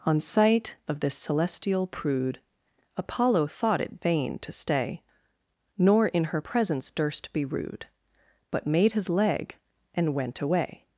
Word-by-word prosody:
On 155 -1 +3
sight 220 +6 +4
of 150 -2 -3
this 140 -1 -1
celestial 180 +6 0
prude, 130 -7 -2 0.6
Apollo 240 -11 +2
thought 215 +6 0
it - - -7
vain 160 -7 0
to - - -9
stay; - - -2 0.7
Nor 205 +4 +6
in 170 -2 +1
her 160 -1 -3
presence 160 - -1
durst 150 -2 -2
be 150 -2 -1
rude, - - -6 0.7
But - - -2
made 175 +9 +4
his 210 -4 -2
leg 200 +5 0 0.4
and 165 -4 +1
went 130 -3 -4
away. 165 +3 -1
170 Hz, 140 wpm, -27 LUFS, 150-205 Hz, 0.7 s, Nor